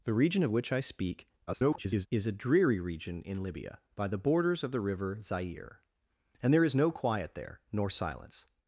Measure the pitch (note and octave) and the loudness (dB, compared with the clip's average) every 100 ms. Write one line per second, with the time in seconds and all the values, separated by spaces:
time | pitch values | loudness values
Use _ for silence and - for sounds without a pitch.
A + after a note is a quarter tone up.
0 | - A2 D#3 F#3+ D3 A2+ - C3 C3+ - | 2 4 4 4 2 2 0 -2 -4 -4
1 | F#2 D#2+ - _ - - C3+ D#3 G2 G#2 | -4 -4 -14 _ -10 2 2 2 0 -2
2 | F#2 A2+ G#2+ G2+ A#2+ E3+ E3+ G2+ F2 E2 | 0 -2 -2 -4 2 4 4 2 -2 -6
3 | - F2 - G2 F#2+ E2 - - _ - | -8 -8 -6 -6 -6 -8 -12 -14 _ -6
4 | G2+ G2+ C3+ E3 F3 F3 C3 B2+ G2 F#2 | -4 0 2 2 2 -2 -2 -2 0 -2
5 | G2 G#2 G#2+ F#2 F#2 E2 - - _ _ | -4 -6 -6 -4 -4 -8 -14 -20 _ _
6 | _ _ _ _ B2 D#3+ D#3+ C3 D#3+ D#3+ | _ _ _ _ 4 6 6 4 2 2
7 | B2 G#2+ E2 D#2 - - _ G#2 G2+ - | -2 -2 -4 -8 -12 -14 _ -2 -2 -2
8 | E2+ C2+ - - - _ | -4 -6 -14 -18 -20 _